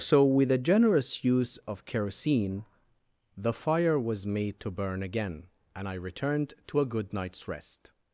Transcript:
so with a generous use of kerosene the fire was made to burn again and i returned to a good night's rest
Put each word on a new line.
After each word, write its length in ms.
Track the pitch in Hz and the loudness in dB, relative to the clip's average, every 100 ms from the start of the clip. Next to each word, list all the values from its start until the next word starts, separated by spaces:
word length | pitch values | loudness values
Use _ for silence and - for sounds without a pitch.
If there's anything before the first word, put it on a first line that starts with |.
so 240 | - 143 | 6 6
with 260 | 139 135 131 | 6 6 4
a 60 | 131 | 2
generous 640 | 131 208 233 170 - - | 4 4 6 4 0 -2
use 340 | 127 127 123 - - | 2 2 0 -4 -8
of 180 | 101 | -10
kerosene 800 | - 117 101 - 151 135 98 98 107 _ _ _ _ _ _ - | -4 -4 -2 -2 0 2 0 -4 -8 _ _ _ _ _ _ -4
the 160 | 110 | -4
fire 460 | 113 - 160 170 151 | -2 0 2 2 2
was 260 | 117 104 | 0 -2
made 340 | 98 104 104 101 | -2 -2 -2 -4
to 100 | 107 | -8
burn 320 | 90 98 95 | -4 -4 -2
again 440 | 95 107 101 78 - _ _ | -4 -2 -4 -6 -14 _ _
and 140 | 98 98 | -10 -6
i 60 | |
returned 580 | 95 90 - 139 147 147 - - | -6 -8 -4 -2 0 -2 -6 -2
to 120 | 143 | -2
a 60 | |
good 260 | 135 113 101 | 0 -2 -4
night's 380 | 104 92 - - | -6 -6 -8 -8
rest 420 | 76 - - - _ _ | -10 -10 -16 -20 _ _